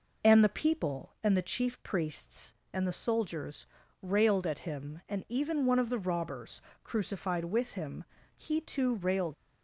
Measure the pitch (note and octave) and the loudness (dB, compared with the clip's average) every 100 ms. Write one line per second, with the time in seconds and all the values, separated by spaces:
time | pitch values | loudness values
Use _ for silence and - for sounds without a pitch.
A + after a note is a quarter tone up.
0 | _ _ A3 A3 G#3 - D#4 D#4+ D3 C3+ | _ _ 6 8 6 4 0 2 -2 -2
1 | - _ G#3+ F#3+ F3+ - B3 - - F#3+ | -8 _ 2 2 0 -2 -2 -4 -2 0
2 | D#3 - - - - _ _ F#3 F#3 - | 0 -4 -12 -12 -12 _ _ -2 -2 -2
3 | - A3+ G3+ D#3+ C#3+ - - - _ _ | 0 0 0 -4 -6 -10 -18 -20 _ _
4 | F#3 G3+ A3 G3 F3 C#3+ F3 C#3+ C#3+ D#3 | 0 4 4 4 0 -2 -4 -6 -6 -10
5 | - G3 - B3 D4 D#4 B3+ B3 A#3 A#3 | -6 -6 -2 -2 0 0 2 2 2 -2
6 | F3+ E3+ D#3+ C3 - - - - - A3+ | 0 -2 -2 -6 -10 -16 -18 -20 -4 -2
7 | F#3+ F#3+ F#3+ F3 E3+ A3 B3 - D3 C#3+ | -2 -4 -2 -2 0 -2 -2 -6 -6 -8
8 | - - - _ - D#4 - - B3+ A3+ | -12 -18 -20 _ -4 -4 -2 -2 0 0
9 | F3 F#3+ E3+ - _ _ | 0 0 -2 -6 _ _